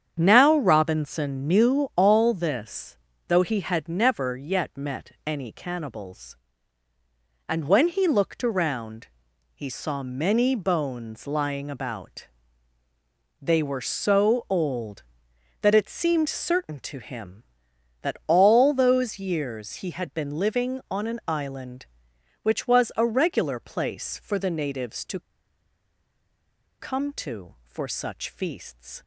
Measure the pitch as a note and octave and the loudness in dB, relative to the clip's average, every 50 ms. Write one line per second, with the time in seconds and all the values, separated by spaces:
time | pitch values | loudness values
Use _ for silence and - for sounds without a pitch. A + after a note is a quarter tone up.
0 | _ _ _ - D#3+ F#3+ G#3 A#3+ C4+ D4+ D#4 D4+ A#3+ F#3+ D#3 D#3 D#3 D3 D#3+ D#3 | _ _ _ 2 4 6 8 8 8 8 6 4 6 6 6 6 4 2 0 0
1 | D3 - - - D3+ C#3 C3+ C3 C3+ D3 F3 G#3 A#3 B3 C4+ C#4+ C#4+ - _ - | -2 -2 -2 -4 -2 -2 -2 -4 0 2 4 4 4 4 4 0 -2 -2 _ 2
2 | F#3+ G3+ G#3+ A3 A3+ A#3+ A3+ E3+ E3+ D#3+ C3+ A#2 G#2 - - - - - - _ | 4 6 6 6 4 2 0 0 -2 -2 -2 -4 -6 -8 -12 -12 -12 -12 -18 _
3 | _ _ _ _ _ - F3 F3+ F3+ - A3+ G#3 E3 - F#3 D#3+ D3+ - E3+ F#3 | _ _ _ _ _ 2 4 4 4 4 0 -2 0 -2 -2 -2 -2 -4 -2 2
4 | A3+ B3+ B3+ - C3+ B2+ B2 B2+ C#3 D3+ F#3 F#3 D3 - _ C#3 C#3 D3 C3 G2 | 2 2 2 2 -2 -2 -2 -4 -4 -2 -2 -2 -2 -4 _ -6 -4 -4 -4 -6
5 | - - _ _ _ D#3 D#3 C#3+ C3+ A2+ - - - F3 F3+ F3 D#3+ C3+ A2+ A2 | -8 -14 _ _ _ -6 -4 -4 -6 -8 -12 -10 -8 -6 -6 -6 -6 -6 -8 -8
6 | G2+ F#2 F#2 - - - - _ _ _ _ _ _ _ _ _ _ _ _ _ | -10 -10 -12 -16 -18 -20 -20 _ _ _ _ _ _ _ _ _ _ _ _ _
7 | _ _ _ _ _ _ _ _ _ - D#3+ E3 D3 C#3 F#3 A#3 D#4 F4 E4+ G4 | _ _ _ _ _ _ _ _ _ -4 -4 -4 2 4 4 4 4 2 2 0
8 | F#4+ E4+ C4 G#3 F#3+ _ - - - A#3+ G3 F#3 E3+ D#3 C3+ A#2+ A2+ A2 A2 A2+ | 0 2 4 2 2 _ -4 -4 -2 -2 0 0 0 0 -2 -4 -6 -8 -10 -14
9 | - _ _ _ _ _ _ _ _ _ _ _ D3 C3+ - - - D#3+ C#3+ C#3 | -16 _ _ _ _ _ _ _ _ _ _ _ -8 -8 -8 -6 -6 -4 -4 -4
10 | C3 B2+ B2+ C3 D3+ F#3 G#3+ A#3 B3 C4 C4+ G#3+ E3 F#3+ F3+ D#3+ D3 C3+ B2+ B2 | -4 -6 -4 -2 0 0 2 2 2 0 0 -2 0 0 0 0 0 -2 -4 -6
11 | A#2 A2+ A2 - - C#3+ D3 D3+ C#3+ C#3+ C#3+ C#3 C#3 D3 C#3+ C3+ C#3 B2 A2+ G2 | -8 -10 -10 -10 -8 -4 -2 -2 -2 -2 -4 -6 -6 -8 -8 -6 -6 -6 -6 -8
12 | F2 - _ - - _ _ _ _ _ _ _ _ _ _ _ _ _ _ _ | -10 -12 _ -20 -20 _ _ _ _ _ _ _ _ _ _ _ _ _ _ _
13 | _ _ _ _ _ _ _ _ C#3+ C#3+ E3 D#3+ D3+ C#3 C#3 C3 - - - - | _ _ _ _ _ _ _ _ 0 0 2 2 2 -2 -4 -4 -4 -6 -6 -4
14 | - G#3 G3+ G3+ G3+ G#3+ A#3 B3 - _ G3 F3 D#3+ C#3+ C3 A#2+ A2+ G#2+ G2+ - | 0 2 4 4 4 4 2 0 0 _ 0 0 2 0 0 -2 -4 -6 -10 -14
15 | _ _ _ _ _ _ _ _ _ _ _ _ - G#3 G#3 G#3+ G#3 - - - | _ _ _ _ _ _ _ _ _ _ _ _ 2 6 6 6 4 2 -8 -2
16 | - E4+ E4+ D#4+ D#4 - - - - - E4+ F#4 F4+ - D#3 C3+ - - - C3 | 0 2 2 2 2 0 -2 -6 -2 0 0 0 0 -4 -12 -10 -10 -10 -10 -10
17 | - - C3+ A#2 G#2 F2+ F#2 G#2 _ _ _ _ _ _ _ _ _ _ _ _ | -10 -10 -10 -10 -10 -10 -14 -18 _ _ _ _ _ _ _ _ _ _ _ _
18 | - C#3+ - - _ - E3 F3+ F#3+ G#3 A3+ A#3+ C4 C#4+ C#4+ B3 B3+ B3 B3+ B3+ | -6 -6 -6 -4 _ 2 6 6 8 8 8 6 6 4 4 4 4 4 4 4
19 | B3+ A3+ - - F#3+ F#3+ F3 D#3+ D3 B2+ A2+ A2 G#2+ - - - - F#3 D3 - | 0 -2 -6 -8 -4 -2 -2 -2 -2 -4 -6 -8 -10 -12 -12 -8 -8 -8 -6 -6
20 | F#3 C#3 _ D#3+ D3 C#3+ D3 D#3 F#3+ G#3+ G#3 B3 B3 B3+ C4 C4 - _ F#3+ G3+ | -8 -6 _ -6 -6 -4 -4 -2 -2 0 0 -2 -2 -2 -6 -8 -8 _ -6 -4
21 | G#3 A3+ A#3 A#3 _ - D#3+ D3+ C#3+ C#3 C3+ C3+ B2+ B2+ B2 B2+ - _ _ _ | -4 -4 -6 -6 _ -4 -4 -2 -4 -6 -6 -8 -10 -10 -12 -14 -18 _ _ _
22 | _ _ _ _ _ _ _ _ _ G#3+ A3 - - - B3 B3 A#3+ - - - | _ _ _ _ _ _ _ _ _ -2 -2 0 2 4 4 4 4 2 0 0
23 | A#3 A#3 G#3+ B3+ D4+ F4+ - A#3 F3 C#3+ B2+ A#2+ _ - - - D3 B2 F#2+ - | 0 0 2 0 0 2 0 0 -2 0 -4 -6 _ -8 -4 -2 -2 -2 -4 -6
24 | - - - - _ - G#3 F#3+ F3+ F#3 E3+ D#3 D3 C#3+ C3 C3+ B2+ A2+ - - | -10 -10 -10 -12 _ -6 -4 -2 -2 -2 -2 -2 -4 -4 -2 -4 -6 -6 -8 -12
25 | - - - F3 _ _ _ _ _ _ _ _ _ _ _ _ _ _ _ _ | -10 -8 -8 -10 _ _ _ _ _ _ _ _ _ _ _ _ _ _ _ _
26 | _ _ _ _ _ _ _ _ _ _ _ _ _ _ _ _ - - C4 C4+ | _ _ _ _ _ _ _ _ _ _ _ _ _ _ _ _ -8 -4 -2 -2
27 | C#4+ C#4+ C#4+ - - D3+ A#2+ G2+ F2+ F2 - _ _ _ _ - C#3+ B2+ - - | -2 -2 -4 -6 -6 -6 -6 -6 -8 -12 -16 _ _ _ _ -6 -6 -4 -4 -6
28 | - A#2+ G2 _ - - _ - G3 F3 C3+ E2+ - - - _ - - - - | -6 -6 -6 _ -12 -12 _ -6 -6 -6 -6 -10 -14 -18 -20 _ -16 -16 -16 -14
29 | _ | _